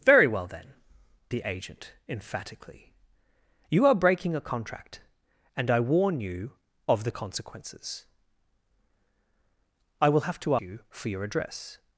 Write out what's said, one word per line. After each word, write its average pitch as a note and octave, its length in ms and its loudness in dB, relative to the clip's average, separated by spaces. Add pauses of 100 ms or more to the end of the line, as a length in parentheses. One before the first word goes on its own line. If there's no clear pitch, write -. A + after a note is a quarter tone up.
"Very B3 240 8
well, G2 200 -2
then," - 260 -14 (580)
the A#2+ 140 -4
agent - 480 -10 (160)
emphatically, - 840 -12 (760)
"you G3+ 140 4
are C#4 100 8
breaking F3+ 400 2
a C#3+ 60 -2
contract, - 600 -10 (540)
and B2 160 0
I A#2+ 100 4
warn D#3+ 400 2
you F#2 320 -8 (360)
of A2 160 2
the A#2+ 60 -2
consequences. - 960 -12 (1900)
I D3+ 80 6
will D3 120 4
have E3 220 -2
to C#3+ 200 0
you G2 200 -12 (100)
for - 180 -10
your G2 160 -4
address." - 540 -8 (200)